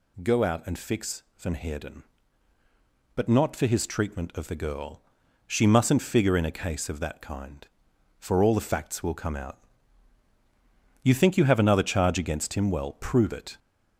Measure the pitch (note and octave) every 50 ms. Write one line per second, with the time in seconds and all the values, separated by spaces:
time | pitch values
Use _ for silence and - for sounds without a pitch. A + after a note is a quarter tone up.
0 | _ _ _ G2+ F2 A2 A#2+ A#2+ A2 F2 E2 D#2+ - - F2 - - - - -
1 | - - - - _ _ _ _ - F#2+ E2+ D2+ - D#2 D2+ D2 - C#2+ - -
2 | - _ _ _ _ _ _ _ _ _ _ _ _ _ _ _ _ _ _ _
3 | _ _ _ - A#2+ - A#2 B2+ D#3 D3 - - C#3+ A#2 A#2 G#2 - - - -
4 | G#2 G2+ - F2 E2+ - - - D2+ - F2+ D#2 E2 D2+ C#2+ C#2 D2 D2+ - _
5 | _ _ _ _ _ _ _ _ _ _ - - A#2 G#2 G#2+ A#2 A2+ - D3 B2+
6 | - - - A#2+ G2 G2 F#2 F2+ D#2+ D#2 - - - F#2 D#2 - - - D#2 D2
7 | E2 D#2+ - _ - - D2 C2+ C#2 C#2 C#2+ C#2+ - _ _ _ _ _ _ _
8 | _ _ _ _ - - G2 F#2 G2+ A2 A2+ G#2 - - - D#2 D2 _ - -
9 | - E2+ D#2+ - - E2 D2+ C#2+ C2 C2+ - _ _ _ _ _ _ _ _ _
10 | _ _ _ _ _ _ _ _ _ _ _ _ _ _ _ _ _ _ _ _
11 | _ C3 C3 C3 F#3 F#3 F3+ - E3+ C3 C3+ A2 G#2+ G#2 G#2 F#2+ F#2 - - G2+
12 | F#2 F#2 E2+ F#2 E2+ - D#2 D2+ - - - G2+ G2+ G2+ F2 C#2+ C#2 C#2+ - _
13 | - - - B2+ A2 F2+ - - - - - _ _ _ _ _ _ _ _